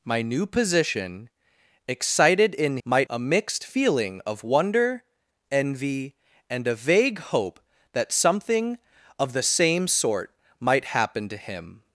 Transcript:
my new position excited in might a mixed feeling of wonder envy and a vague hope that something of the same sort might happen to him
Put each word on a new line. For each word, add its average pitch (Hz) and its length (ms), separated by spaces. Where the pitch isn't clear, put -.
my 117 180
new 123 260
position 135 800
excited 180 680
in 143 280
might 127 260
a 120 80
mixed 147 480
feeling 123 600
of 107 180
wonder 208 600
envy 139 640
and 123 180
a 120 80
vague 185 440
hope 110 400
that 117 180
something 226 680
of 131 140
the 127 100
same 175 440
sort 104 460
might 131 260
happen 110 440
to 104 80
him 92 460